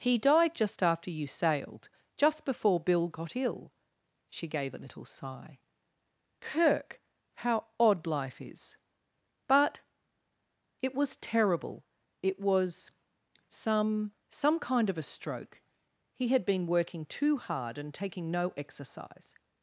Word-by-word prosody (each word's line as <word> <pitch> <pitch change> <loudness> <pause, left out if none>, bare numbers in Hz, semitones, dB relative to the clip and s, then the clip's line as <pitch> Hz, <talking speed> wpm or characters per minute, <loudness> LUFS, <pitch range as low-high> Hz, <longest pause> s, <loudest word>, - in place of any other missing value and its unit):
"He 245 -1 +4
died 315 +7 +5
just 215 -7 -1
after 170 0 +2
you 155 -3 -4
sailed. 155 0 -1 0.3
Just 305 +1 +3
before 210 -9 +2
Bill 175 0 +2
got 165 +2 -8
ill." 255 0 -3 0.6
She 165 - -6
gave 145 -4 -3
a - - -9
little 135 - -13
sigh. 135 +1 -10 0.8
"Kirk, 325 0 +1 0.4
how 230 -2 +1
odd 200 -8 +5
life 140 -5 -3
is!" - - -10 0.7
"But," 280 +2 +5 1.0
"It 260 0 -2
was 280 -1 0
terrible. 210 -7 +1 0.4
It 190 0 0
was 190 -3 +1 0.6
some 215 -1 0 0.2
some 300 +3 +2
kind 240 -4 +2
of 180 -4 -1
a 155 - -3
stroke. - - -7 0.5
He 250 -2 -1
had 255 -6 +3
been 185 -3 +1
working 170 -2 0
too 290 - +1
hard 125 - -5
and 145 0 -7
taking 180 -2 -5
no 175 +1 0
exercise. 145 -2 -11
190 Hz, 130 wpm, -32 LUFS, 165-245 Hz, 1.0 s, died